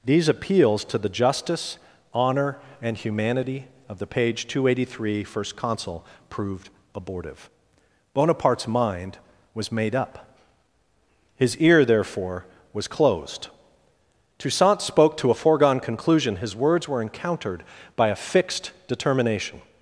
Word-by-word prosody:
These 155 +6 +4
appeals 150 - +3
to - - -3
the 105 - -4
justice, 155 - -1 0.4
honor, 130 +3 +1 0.2
and 115 -1 -3
humanity 125 +5 -3 0.2
of 105 -3 -13
the 100 - -7
Page 115 0 -1
two 135 +3 -2
hundred 130 - +4
eighty 125 0 -2
three 105 -1 -3
First 105 0 -7
Consul 105 -8 -6 0.2
proved 95 -1 -8 0.3
abortive. 90 -3 -11 0.6
Bonaparte's - - +2
mind 105 -6 -2 0.4
was 110 -3 -6
made 110 -1 -2
up. - - -4 1.1
His 125 -2 +1
ear, 160 -2 +8
therefore, 95 -5 -1 0.3
was - - -5
closed. - - 0 0.9
Toussaint 200 +2 +3
spoke 155 -5 +4
to 130 -6 +3
a - - +1
foregone 145 -4 +4
conclusion; 125 +1 +1
his 105 +3 -7
words 165 +6 +2
were 130 -5 -2
encountered 110 - -6 0.3
by 115 -2 +4
a 100 - -2
fixed 185 - 0
determination. 125 - -1
120 Hz, 130 wpm, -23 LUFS, 105-145 Hz, 1.1 s, ear